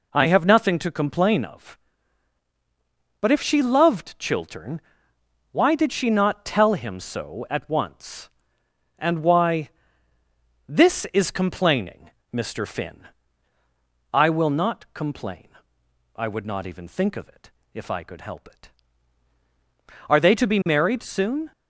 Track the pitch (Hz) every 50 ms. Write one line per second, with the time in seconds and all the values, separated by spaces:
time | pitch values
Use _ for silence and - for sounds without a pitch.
0 | _ _ - 143 135 160 180 190 160 190 214 226 - 196 175 160 - 175 - -
1 | 147 143 - 170 180 208 226 156 107 76 - - - - - _ _ _ _ _
2 | _ _ _ _ _ _ _ _ _ _ _ _ _ _ _ _ _ _ _ _
3 | _ _ _ _ - 214 285 294 - - - 294 262 240 254 269 311 339 240 160
4 | - - - _ - - 131 92 82 - - 80 78 110 160 160 _ _ _ _
5 | _ _ _ _ _ _ _ _ _ _ - 139 214 277 320 277 311 254 - -
6 | 262 233 220 202 202 208 - _ _ - - 208 214 214 208 139 110 110 92 92
7 | - - - 95 76 73 78 107 123 - 135 147 - - 151 151 110 76 67 _
8 | - - - - - _ _ _ _ _ _ _ _ _ _ _ _ _ _ _
9 | - 170 170 160 151 170 175 175 170 170 165 160 147 - _ _ _ _ _ _
10 | _ _ _ _ _ _ _ _ _ _ _ _ _ - 147 165 330 359 - -
11 | - - - 196 180 - - - 185 185 - - 185 170 147 123 98 85 - _
12 | - - _ _ _ _ - 120 110 - - - 104 - - - 95 82 - -
13 | - - _ _ _ _ _ _ _ _ _ _ _ _ _ _ _ _ _ _
14 | _ _ - 135 151 165 160 160 165 151 139 151 175 226 - _ - _ _ -
15 | 156 147 143 - - 101 90 82 - _ _ - _ _ _ _ _ _ _ _
16 | _ _ _ - 113 110 98 110 98 107 101 98 90 92 85 90 87 85 - -
17 | 190 202 - 110 - - _ _ - - _ _ _ _ _ 110 - - 104 87
18 | 82 - 92 82 - 107 92 78 _ - _ _ - - _ _ _ _ _ _
19 | _ _ _ _ _ _ _ _ _ _ _ _ _ _ _ _ _ - - -
20 | - - 147 147 143 175 226 214 254 196 214 202 185 - 151 147 160 190 254 233
21 | - - - - 190 214 262 302 320 302 _ _ _